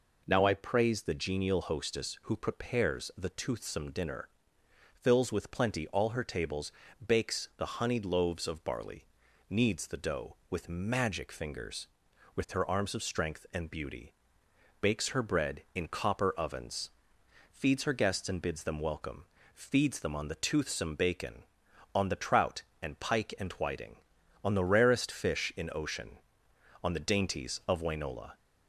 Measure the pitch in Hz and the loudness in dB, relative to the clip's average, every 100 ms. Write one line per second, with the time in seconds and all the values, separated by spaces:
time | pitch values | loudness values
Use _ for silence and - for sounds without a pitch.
0 | _ _ - 95 98 101 - 123 117 107 | _ _ 2 6 6 4 2 4 4 2
1 | - 73 - 95 95 92 - 78 - 71 | -2 -4 0 0 2 2 2 -2 -2 -6
2 | 65 - - 110 - - - 123 92 64 | -8 -10 -6 -2 -2 -6 -4 0 2 0
3 | - - 90 - - 120 - - 73 78 | -8 -6 -6 -4 -4 -4 -4 -6 -4 -4
4 | 82 60 - _ _ _ _ _ - _ | -4 -6 -12 _ _ _ _ _ -20 _
5 | 127 123 123 104 - - 117 85 78 98 | 4 4 4 -2 -4 -2 0 0 -2 0
6 | 110 120 - 92 80 73 73 - - - | 0 -2 -4 -2 -2 -4 -6 -14 -20 -16
7 | 104 113 - - - - - - 120 120 | 2 2 2 -6 -8 -6 -6 -2 0 0
8 | 95 90 87 82 - 80 - 58 52 - | 2 2 2 0 -6 -4 -4 -4 -8 -12
9 | _ _ _ _ _ 101 120 87 - 71 | _ _ _ _ _ 2 4 2 -6 -4
10 | 80 67 - - _ 90 - 87 101 127 | -2 -2 -6 -14 _ -6 -4 -6 -2 0
11 | 120 82 - - 78 65 53 - - _ | 0 -2 -10 -8 -8 -6 -10 -10 -14 _
12 | _ _ - - - 92 92 95 101 117 | _ _ -8 -6 -4 -2 2 2 0 -4
13 | - - 80 - - 90 80 80 71 60 | -4 -2 -2 -4 -8 -6 -6 -6 -6 -8
14 | - _ _ _ _ _ _ _ 101 110 | -14 _ _ _ _ _ _ _ 2 2
15 | - 135 113 87 71 73 _ 92 82 - | 0 -2 2 2 2 -4 _ -6 -6 0
16 | 107 98 95 - 76 67 58 - - _ | 0 2 0 2 -4 -4 -8 -8 -10 _
17 | _ _ _ - - - 135 135 - 127 | _ _ _ -20 -20 0 2 2 0 2
18 | 101 92 - 90 87 78 - 78 78 76 | 2 2 -4 -2 -2 -2 -4 -2 -2 -2
19 | - - - _ - - - 135 147 - | -6 -12 -18 _ -20 -20 0 2 2 0
20 | 78 73 73 - - 151 - - 82 76 | -4 -4 -4 -4 0 0 0 -4 -4 2
21 | 90 87 64 57 - _ _ - - 98 | 2 2 -8 -10 -20 _ _ -20 -2 0
22 | 95 90 - 117 87 - - _ 78 71 | 2 0 4 4 4 -4 -14 _ -10 -8
23 | - 113 104 - 92 - 73 64 55 - | 0 0 0 -6 -6 -2 -2 -2 -10 -16
24 | _ _ _ _ - 98 90 104 123 120 | _ _ _ _ 0 2 6 8 8 6
25 | - - 95 73 - - 82 80 78 - | 0 -2 0 0 -2 -4 -6 -4 -4 -6
26 | 57 - _ _ _ _ - - 87 82 | -10 -18 _ _ _ _ -20 -4 -2 -2
27 | 76 101 95 85 62 - - 87 82 78 | 2 2 2 -2 -6 -6 0 0 0 -2
28 | 71 58 53 - _ _ | -4 -6 -12 -18 _ _